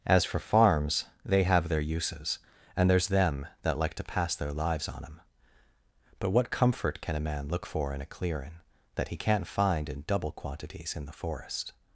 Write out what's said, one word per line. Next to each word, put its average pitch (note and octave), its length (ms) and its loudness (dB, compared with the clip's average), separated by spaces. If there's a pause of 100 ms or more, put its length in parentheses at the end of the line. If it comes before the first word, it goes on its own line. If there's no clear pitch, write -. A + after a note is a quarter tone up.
"As F#2 200 6
for - 140 -4
farms, D#2+ 640 4 (180)
they F#2+ 200 4
have F2 260 4
their D#2 100 2
uses, - 600 -4 (360)
and F#2 140 4
there's F#2 180 4
them E2 380 2 (160)
that D2+ 160 0
like D#2 180 0
to - 80 -8
pass F2 320 -2
their D2 160 -4
lives D#2 380 -2
on C2+ 160 -10
'em; D#2 160 -16 (960)
but F#2+ 140 -2
what B2 180 2
comfort - 520 0
can D#2 140 -4
a D2+ 40 0
man D2 300 -2
look E2 180 -2
for C#2+ 260 -2
in C#2 80 -6
a C#2+ 40 -8
clearin', D#2+ 560 -6 (340)
that - 140 -2
he F2 80 -6
can't G#2+ 280 0
find E2+ 440 0
in D2 180 -8
double F2 240 -2
quantities - 640 -10
in D2 100 -6
the D2 80 -10
forest? - 600 -8 (220)